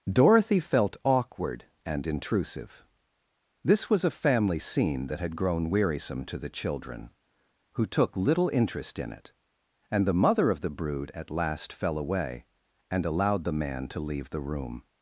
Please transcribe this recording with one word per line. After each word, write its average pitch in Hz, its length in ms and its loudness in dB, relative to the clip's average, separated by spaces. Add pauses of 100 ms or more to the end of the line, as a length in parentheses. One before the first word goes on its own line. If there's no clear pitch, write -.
Dorothy 190 500 6
felt 117 460 2
awkward 90 600 0 (200)
and 73 220 -2
intrusive. 76 760 -4 (800)
This 202 260 2
was 202 140 2
a 180 60 2
family 110 480 2
scene 76 500 -2
that 71 140 -4
had 85 160 -4
grown 85 360 0
wearisome 78 560 0
to - 120 -8
the 69 120 -8
children, 62 600 -8 (640)
who 113 140 0
took - 300 0
little 156 340 2
interest 98 500 -2
in 58 120 -6
it, - 200 -16 (580)
and 101 160 2
the 92 80 2
mother 151 380 4
of 76 100 -2
the 85 80 -2
brood 73 440 -4
at 80 180 -10
last 80 420 -4
fell 82 240 -2
away, 73 480 -4 (460)
and 90 140 0
allowed 92 380 0
the 80 80 -2
man 69 360 -4
to - 120 -8
leave 73 300 -6
the 78 100 -4
room. 69 440 -6 (180)